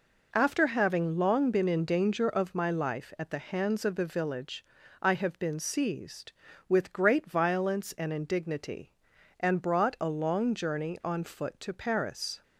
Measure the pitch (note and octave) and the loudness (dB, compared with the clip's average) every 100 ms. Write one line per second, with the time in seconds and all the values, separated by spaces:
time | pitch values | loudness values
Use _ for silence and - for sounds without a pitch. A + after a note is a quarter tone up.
0 | _ _ _ G#3+ C#4 - D4+ A#3 G3 F3+ | _ _ _ 2 2 4 2 4 4 4
1 | E3 E3 F3+ A#3+ C#4 G#3 F#3+ E3 E3 F3 | 0 2 4 4 4 2 2 2 2 2
2 | G3+ G#3 A3+ F#3+ F#3 F3 E3+ E3 C#3+ A#2+ | 2 2 0 0 -2 0 0 0 -2 -4
3 | - - D#3+ D3 - F#3 G3+ G#3+ G#3+ F#3 | -10 -10 -6 -6 -4 -2 0 0 0 -2
4 | E3+ F3 D#3 C3 C3+ - _ _ - - | -2 -2 -2 -4 -8 -12 _ _ -20 -2
5 | F#3+ F#3 F#3+ - E3+ D3+ - - C4 C#3 | 0 2 -2 -2 -4 -4 -4 -2 -2 -2
6 | E2+ - - _ - - _ F#3 F3+ - | -10 -16 -18 _ -20 -20 _ 2 2 2
7 | G3 D4 - E3+ E3+ F#3 F#3+ G3 - - | 4 4 0 0 2 2 0 -2 -6 -6
8 | D#3+ D#3 D3+ F3+ E3 D3 - - - _ | -4 -4 -2 -4 -2 -6 -6 -10 -12 _
9 | _ _ - _ F3+ F#3 F3 E3+ A3 - | _ _ -20 _ 0 2 2 2 2 0
10 | E3 D3+ D#3 F3+ A#3+ G#3+ E3 D3+ D#3 F3 | -4 0 0 2 0 0 -2 -2 -4 -6
11 | E3+ E3+ E3 - C#3+ - - F#3 A#3 A3 | -4 -4 -6 -6 -8 -6 -10 -6 -2 -2
12 | A#2 - - - _ | -2 -6 -10 -10 _